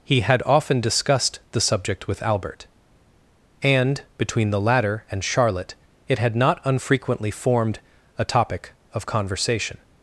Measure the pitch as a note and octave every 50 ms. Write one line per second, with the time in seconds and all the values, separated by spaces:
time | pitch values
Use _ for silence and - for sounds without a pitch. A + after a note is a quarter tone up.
0 | _ - C#3+ B2+ G2+ - C3 A#2+ - - C3+ D#3 - - C#3+ B2+ A2+ A2+ - -
1 | - - C#3 B2 - - - - _ _ - A#2+ - - A#2 G2 F#2+ - G2 -
2 | - - G2+ - - A2 G#2+ G2+ F2 E2 - _ - _ _ _ _ _ _ _
3 | _ _ _ _ _ _ _ _ _ _ _ _ - C#3 C#3 C3 B2+ C3 C#3+ -
4 | - _ _ - A2+ - - A#2+ A2 G#2 G2+ G2+ G2+ A2+ B2 B2+ G#2+ G2+ G#2+ A2
5 | - _ G2+ G2 F2+ - - C#3 B2 A2+ F#2+ F2+ F#2+ - - _ _ _ _ _
6 | _ - C3+ G#2+ A2+ A#2+ A2 A#2 B2+ D3 F3 - - C#3 C3 B2 - - C#3 B2+
7 | - - A#2+ - G#2+ G#2+ - - - C3 B2 A#2 A2+ A2 G#2 - _ _ _ _
8 | _ _ _ - A2 - - B2 A2 - F#2+ F2+ - - - _ _ _ - A2
9 | - - - A2 G2+ F#2+ G2 - - - A#2+ G#2 - - - - _ _ _ _